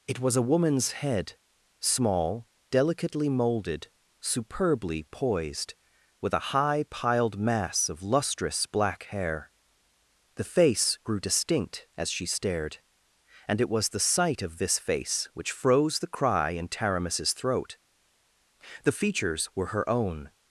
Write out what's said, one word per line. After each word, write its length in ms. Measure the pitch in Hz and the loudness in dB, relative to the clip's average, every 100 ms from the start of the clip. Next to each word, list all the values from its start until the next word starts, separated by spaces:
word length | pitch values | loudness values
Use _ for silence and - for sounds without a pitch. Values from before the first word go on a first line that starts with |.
| - | -6
It 120 | 127 | 0
was 160 | 127 | 2
a 60 | 127 | 2
woman's 520 | 120 165 165 135 - | 4 4 4 2 0
head, 420 | - 143 107 80 - _ _ _ _ | -4 -2 0 -2 -12 _ _ _ _
small, 680 | - - 117 92 82 113 113 _ _ | -2 2 2 2 0 -4 -10 _ _
delicately 580 | 127 151 165 165 151 147 | 2 2 0 -4 -2 0
molded, 580 | 131 120 117 92 73 - _ _ _ | 2 2 0 -2 -6 -8 _ _ _
superbly 840 | - 123 113 - 185 135 92 80 | -4 -4 -4 -2 0 2 0 -6
poised, 720 | 76 - 131 92 78 71 - - _ _ _ _ | -8 -4 0 0 -2 -6 -10 -12 _ _ _ _
with 140 | 101 | -2
a 160 | 85 - | 0 0
high 320 | 139 147 147 147 | 2 2 0 -2
piled 480 | - 123 120 117 101 | -2 2 4 2 2
mass 500 | 110 113 92 - - | 0 2 0 0 0
of 160 | 80 | -2
lustrous 640 | 98 131 139 - 82 - | 0 2 2 -2 -2 -2
black 380 | - 104 101 - | -2 0 0 -2
hair. 460 | - 101 87 78 - _ _ _ _ _ _ _ _ | -10 -4 -4 -4 -8 _ _ _ _ _ _ _ _
The 80 | - | -8
face 540 | 107 - 165 107 - - | -2 4 4 4 0 0
grew 160 | - 104 | -2 -2
distinct 680 | 95 - - 160 92 - - - | 0 0 2 0 0 -8 -14 -6
as 120 | 80 | -4
she 160 | - | -4
stared 520 | 90 - 104 85 76 - _ _ _ _ _ - - | -4 -2 -2 -2 -4 -8 _ _ _ _ _ -14 -4
and 120 | 104 | 0
it 120 | 120 | 2
was 180 | 110 101 | 2 0
the 100 | 104 | 0
sight 440 | - - 175 135 | 2 2 2 0
of 160 | 92 82 | -6 -4
this 200 | 92 - | -2 0
face 480 | - 76 65 - - | 0 -2 0 -4 -4
which 180 | - - | -8 -8
froze 480 | - 135 131 151 - | -2 4 6 4 -2
the 80 | - | -6
cry 440 | - 131 92 76 | 0 2 2 0
in 180 | 85 87 | -2 -6
Taramis's 640 | - 107 90 87 - 80 | -2 0 0 0 -2 -2
throat. 440 | - 127 113 - - _ _ _ _ _ _ _ _ - - | -2 0 -2 -4 -14 _ _ _ _ _ _ _ _ -20 -2
The 100 | - | -2
features 560 | - 208 - 95 80 - | 0 -2 0 -2 -2 -4
were 180 | - 90 | -4 -2
her 160 | 107 - | -2 0
own! 420 | 120 104 78 71 _ _ | 0 0 -4 -10 _ _